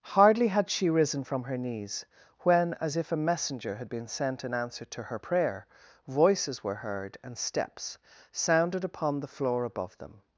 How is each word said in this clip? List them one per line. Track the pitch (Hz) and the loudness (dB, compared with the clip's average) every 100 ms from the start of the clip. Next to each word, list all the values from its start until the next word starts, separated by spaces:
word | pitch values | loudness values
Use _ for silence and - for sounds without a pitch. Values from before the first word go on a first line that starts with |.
Hardly | - 196 208 220 233 | 0 8 8 8 4
had | 196 - | 2 0
she | - 180 | 0 2
risen | 160 147 143 | 4 2 0
from | 131 131 | -4 -6
her | 123 127 | -4 -4
knees, | 123 113 101 - - _ _ _ | -4 -6 -6 -10 -12 _ _ _
when, | 180 175 170 | 4 4 4
as | - 156 | -2 -4
if | 151 160 | -2 -2
a | 160 156 | -2 0
messenger | 170 - 127 113 | -2 -4 -4 -6
had | 101 117 | -6 -6
been | 117 117 | -8 -8
sent | - 135 131 | -4 -4 -4
in | 123 | -4
answer | 120 120 - | -4 -4 -8
to | - - | -12 -10
her | 107 113 | -8 -8
prayer, | - 180 151 98 - _ - _ - | -2 0 0 -2 -12 _ -20 _ -6
voices | 131 175 196 - 127 | 4 4 4 -2 -4
were | 104 98 | -6 -4
heard | 113 101 98 - | -6 -6 -8 -12
and | 127 120 | -14 -10
steps | - 147 - - - - _ - - | -4 -4 -4 -8 -12 -14 _ -20 -14
sounded | - - 160 170 185 | -6 2 2 2 -2
upon | 180 - 156 143 | -6 -2 -2 -2
the | 143 | -6
floor | - 135 123 | -2 0 0
above | 120 107 90 _ | -2 -4 -8 _
them. | 76 101 _ | -18 -18 _